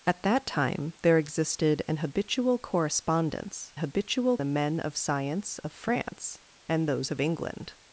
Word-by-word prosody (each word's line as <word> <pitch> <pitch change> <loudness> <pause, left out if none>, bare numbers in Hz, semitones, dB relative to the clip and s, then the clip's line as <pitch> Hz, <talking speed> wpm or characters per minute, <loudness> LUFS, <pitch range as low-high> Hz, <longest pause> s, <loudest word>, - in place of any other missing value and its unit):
At 180 0 +2
that 255 +7 +3
time 145 +2 -1
there 165 -1 +8
existed 155 0 +1
an 155 - 0
habitual 205 - +1
correspondence 165 - -1
habitual 205 - +1
the - - -2
men 145 +3 0
of 150 -1 -5
science 145 +7 -1
of 150 - -8
France 235 +9 -3 0.3
and 160 -1 +1
those 135 -1 0
of - - -3
England. 160 +3 -3
160 Hz, 145 wpm, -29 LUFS, 150-200 Hz, 0.3 s, there